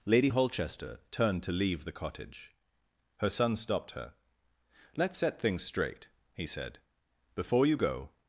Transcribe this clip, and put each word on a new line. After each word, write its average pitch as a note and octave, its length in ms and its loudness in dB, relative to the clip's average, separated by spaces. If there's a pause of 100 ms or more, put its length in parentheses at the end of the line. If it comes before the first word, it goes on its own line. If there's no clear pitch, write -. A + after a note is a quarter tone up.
Lady B2 240 6
Holchester A2+ 720 0 (120)
turned G2+ 320 2
to - 80 -2
leave F2 320 0
the E2 80 -6
cottage. - 640 -10 (640)
Her G#2 120 0
son A#2 260 2
stopped - 360 -4
her. A#1+ 220 -10 (840)
"Let's F#3 220 0
set - 260 0
things F#2+ 220 2
straight," - 440 -4 (260)
he E2 120 -6
said, C2 340 -8 (560)
"before A#2+ 300 2
you D3+ 120 4
go. C2+ 340 -2 (200)